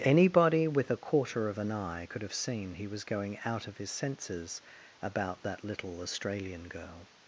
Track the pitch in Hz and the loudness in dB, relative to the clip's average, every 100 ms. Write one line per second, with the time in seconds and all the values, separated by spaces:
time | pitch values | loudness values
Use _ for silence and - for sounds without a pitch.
0 | 135 151 185 180 165 160 160 143 123 117 | 8 8 10 8 8 6 4 2 2 -2
1 | - 151 123 117 107 101 104 107 92 85 | 4 2 2 -2 -2 0 -2 -2 -2 -4
2 | 87 - 104 - - 117 95 90 104 104 | -6 -8 -6 -6 -4 -4 -6 -8 -8 -8
3 | - 104 101 101 117 113 - 101 101 - | -4 -4 -2 -4 -4 -4 -6 -10 -10 -4
4 | 143 135 - 90 85 - - - - - | -4 -4 -6 -8 -8 -12 -14 -20 -20 -8
5 | 101 101 95 90 104 90 101 104 92 87 | -4 -2 -2 -4 -6 -6 -8 -8 -8 -8
6 | 87 - 101 101 95 87 85 85 82 85 | -6 -6 -4 -4 -6 -10 -10 -12 -12 -16
7 | 95 - | -20 -20